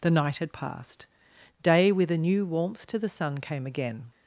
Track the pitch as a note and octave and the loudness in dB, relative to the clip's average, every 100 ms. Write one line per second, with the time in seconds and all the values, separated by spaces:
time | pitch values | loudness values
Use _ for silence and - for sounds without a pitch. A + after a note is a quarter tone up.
0 | E3+ E3 D3 C#3 E3 - C#3 C3 B2+ - | 4 4 2 -4 -8 -8 -10 -10 -12 -14
1 | - _ _ _ - _ F3 E3 F#3+ F#3+ | -14 _ _ _ -20 _ 4 6 6 4
2 | E3+ E3+ E3 G3 F#3+ D#3+ F3 A3+ - A3+ | 2 2 2 2 0 0 -2 -6 -8 -4
3 | G#3 - D3+ C#3+ - D3 C3 C3 B2 A2+ | -6 -4 -4 -4 -6 -6 -6 -4 -6 -6
4 | A#2 _ | -14 _